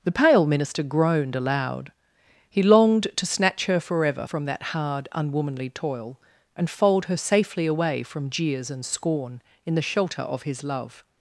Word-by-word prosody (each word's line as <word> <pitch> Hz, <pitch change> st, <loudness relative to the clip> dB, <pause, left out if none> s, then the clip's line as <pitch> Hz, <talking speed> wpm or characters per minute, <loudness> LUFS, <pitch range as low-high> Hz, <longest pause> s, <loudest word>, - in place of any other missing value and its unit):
The 180 Hz, -, 0 dB
pale 270 Hz, -, +6 dB
minister 145 Hz, +1 st, 0 dB
groaned 150 Hz, -2 st, +1 dB
aloud. 130 Hz, -, -3 dB, 0.6 s
He 195 Hz, -, +1 dB
longed 220 Hz, 0 st, +7 dB
to 190 Hz, -, 0 dB
snatch 190 Hz, +2 st, +1 dB
her 185 Hz, -2 st, +3 dB
forever 160 Hz, -4 st, -1 dB
from 155 Hz, -3 st, -6 dB
that 140 Hz, -, -5 dB
hard, 145 Hz, -3 st, -4 dB
unwomanly 145 Hz, -4 st, -4 dB
toil 125 Hz, -4 st, -7 dB, 0.3 s
and 170 Hz, -2 st, -3 dB
fold 195 Hz, -2 st, +3 dB
her 180 Hz, -1 st, -1 dB
safely 195 Hz, -2 st, +1 dB
away 160 Hz, +1 st, -1 dB
from 140 Hz, -3 st, -8 dB
jeers 135 Hz, -3 st, -3 dB
and 130 Hz, -2 st, -9 dB
scorn 130 Hz, -8 st, -3 dB, 0.2 s
in 165 Hz, -, -3 dB
the 160 Hz, -, +1 dB
shelter 190 Hz, +2 st, -2 dB
of 130 Hz, -, -6 dB
his 140 Hz, -2 st, -7 dB
love. 140 Hz, -3 st, -7 dB
155 Hz, 165 wpm, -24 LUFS, 140-180 Hz, 0.6 s, longed